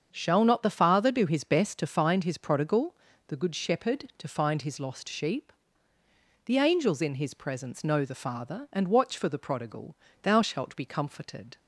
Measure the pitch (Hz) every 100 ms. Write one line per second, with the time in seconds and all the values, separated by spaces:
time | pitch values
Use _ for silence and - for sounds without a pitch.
0 | _ - - 180 226 233 208 - 175 190
1 | 247 254 170 156 - 151 208 - 160 -
2 | 156 190 175 - - 143 151 214 339 _
3 | _ _ - 139 180 151 - 170 226 277
4 | - _ 156 - 151 151 143 135 135 -
5 | - - 151 254 _ _ _ _ _ _
6 | _ _ _ _ - 262 294 359 254 135
7 | 156 135 143 - 147 131 131 - 156 151
8 | 139 131 131 120 123 214 285 190 180 233
9 | 247 - 175 139 - 127 113 - - -
10 | _ _ 190 220 214 - 127 - 135 -
11 | 147 - - - 110 -